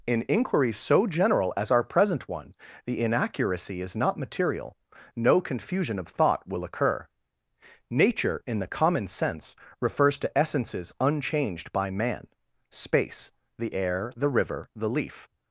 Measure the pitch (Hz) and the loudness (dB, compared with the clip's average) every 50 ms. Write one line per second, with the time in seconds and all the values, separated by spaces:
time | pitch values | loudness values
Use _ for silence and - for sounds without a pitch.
0 | - - 120 113 - - 143 214 254 - - 160 135 120 107 - - - - 175 | 0 0 0 0 2 2 0 0 2 2 2 2 2 2 0 -4 2 4 4 4
1 | 233 214 147 165 185 226 196 110 95 92 - 101 107 - 127 120 117 - - 170 | 4 2 0 0 2 2 4 2 2 0 -2 -2 0 2 2 2 2 2 4 4
2 | 202 208 175 127 - - 90 78 73 - - _ - - - - _ - 123 90 | 4 4 2 -4 -4 -6 -8 -8 -8 -12 -20 _ -20 -20 -20 -12 _ -4 -2 0
3 | 117 113 117 127 190 226 - - 123 98 92 90 - - 95 90 90 95 - 110 | 0 0 2 0 0 -2 -2 -2 0 0 0 -2 -4 -6 -6 -6 -6 -4 -2 0
4 | 123 180 - - 139 - - - 180 160 110 76 53 - - _ _ _ _ - | 0 0 0 -2 -8 -6 -4 -2 -2 -2 -2 -4 -8 -10 -14 _ _ _ _ -20
5 | - - _ 117 113 120 151 185 175 - 139 113 - - 180 190 175 120 107 95 | -20 -12 _ 2 4 6 6 6 4 0 -6 -6 -4 -4 -2 -2 -2 -2 -2 -4
6 | 85 - - - 156 135 82 - - 90 95 90 87 85 - - - 127 78 - | -6 -8 0 2 4 4 4 0 -2 -6 -4 -4 -4 -6 -2 0 2 2 2 0
7 | - _ _ _ _ _ _ _ _ _ _ _ - - - _ _ _ 117 131 | -6 _ _ _ _ _ _ _ _ _ _ _ -20 -20 -20 _ _ _ 2 4
8 | 180 247 233 - - 104 80 73 _ - 113 104 92 - - - 160 170 180 131 | 4 4 4 0 -2 -2 -2 -2 _ -4 -4 -4 -4 -4 0 2 2 2 2 0
9 | 104 92 - - 165 139 87 78 - - - _ - - - _ 127 113 - - | -2 -4 -4 -2 -2 -2 -2 -6 -12 -16 -16 _ -20 -20 -8 _ -4 -2 2 4
10 | 143 143 139 - - 120 _ 139 156 - - 139 113 - - 95 87 - - _ | 4 4 4 0 -4 0 _ 2 2 2 0 -2 -2 -2 -6 -6 -8 -8 -2 _
11 | 131 139 156 151 135 - - 151 143 107 87 85 - - - 101 98 98 95 98 | 2 2 2 0 -2 -2 -2 -2 -2 -2 -4 -6 -10 -4 -2 -2 -2 0 -2 -2
12 | 113 123 98 - - _ _ _ _ _ _ _ _ _ - - - - - 143 | -2 -2 -2 -6 -10 _ _ _ _ _ _ _ _ _ -6 -6 -2 2 2 2
13 | 98 - - - - - _ _ _ _ _ - 117 113 - 95 95 90 90 92 | 2 0 -4 -6 -8 -8 _ _ _ _ _ -6 -6 -4 -2 -2 -2 0 -2 -2
14 | 104 123 139 117 135 147 131 113 92 - 78 71 - _ _ 107 107 110 120 147 | -4 -6 -4 -2 -2 2 2 2 2 2 -2 -8 -8 _ _ -4 -2 -2 0 -2
15 | 107 - - - - _ _ _ _ _ | -4 -4 -10 -16 -20 _ _ _ _ _